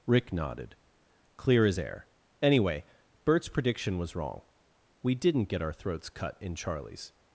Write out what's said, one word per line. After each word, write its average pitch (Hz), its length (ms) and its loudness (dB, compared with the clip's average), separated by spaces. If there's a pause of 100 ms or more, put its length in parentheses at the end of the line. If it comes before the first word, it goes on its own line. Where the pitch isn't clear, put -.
Rick 120 280 2
nodded. 62 420 -6 (640)
"Clear 120 280 4
as 95 140 2
air. 71 300 -8 (340)
Anyway, 104 440 4 (400)
Bert's 160 240 2
prediction 117 480 -2
was 87 180 -6
wrong. 69 280 -6 (580)
We 127 140 0
didn't 135 300 2
get 87 160 -4
our 78 120 -4
throats 85 360 -6
cut - 300 -10
in 87 160 -8
Charlie's." 73 560 -10 (220)